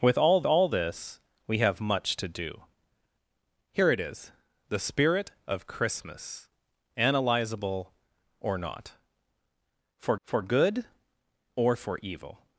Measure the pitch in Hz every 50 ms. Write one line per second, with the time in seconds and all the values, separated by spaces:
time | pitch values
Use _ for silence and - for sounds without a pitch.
0 | - 123 123 139 151 160 190 185 143 139 151 170 190 165 120 92 85 85 - -
1 | - - - _ _ _ _ _ _ - 110 110 117 101 92 - 107 107 101 92
2 | - - - - - 87 85 - 85 78 - - - _ _ _ _ _ _ _
3 | _ _ _ _ _ _ _ _ _ _ _ _ _ _ _ - 190 170 127 92
4 | 87 73 - - - - - _ _ _ _ _ _ _ 104 98 - - - -
5 | 139 160 175 190 202 - _ _ _ - 98 92 - - - - 123 110 - -
6 | - 82 - - - - - - - _ _ _ _ _ _ _ _ _ _ 120
7 | 113 131 139 139 131 123 117 120 117 107 113 104 101 98 95 95 92 - _ _
8 | _ _ _ _ _ _ _ _ - 110 98 92 87 76 - - - - - _
9 | _ _ _ _ _ _ _ _ _ _ _ _ _ _ _ _ _ _ _ _
10 | - - 113 101 _ - - 110 98 95 113 131 160 196 214 247 226 - _ _
11 | _ _ _ _ _ _ _ _ _ _ _ 127 117 120 120 - - 104 90 -
12 | - 98 87 - - 67 - _ _ _ _